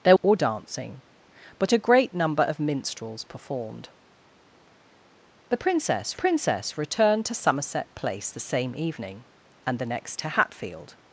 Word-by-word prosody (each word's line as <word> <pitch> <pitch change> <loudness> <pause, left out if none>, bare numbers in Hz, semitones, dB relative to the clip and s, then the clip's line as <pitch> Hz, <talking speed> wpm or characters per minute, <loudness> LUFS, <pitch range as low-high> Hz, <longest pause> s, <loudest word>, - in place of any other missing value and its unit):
There 185 -1 +10
or 205 +3 +6
dancing, 110 - -4 0.6
but 195 +2 +1
a 235 - +7
great 245 -1 +5
number 160 -3 +2
of 155 0 -3
minstrels 130 -6 -4
performed. - - -10 1.6
The 245 - +1
princess 345 -1 0
princess 340 - 0
returned 215 +8 +3
to 235 - -2
Somerset 145 - 0
Place - - -4
the - - -8
same 125 -1 -2
evening, 140 -10 -7 0.4
and 130 -1 -1
the 130 - -4
next 120 +1 -5
to - - -3
Hatfield. - - -2
160 Hz, 135 wpm, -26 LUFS, -, 1.6 s, There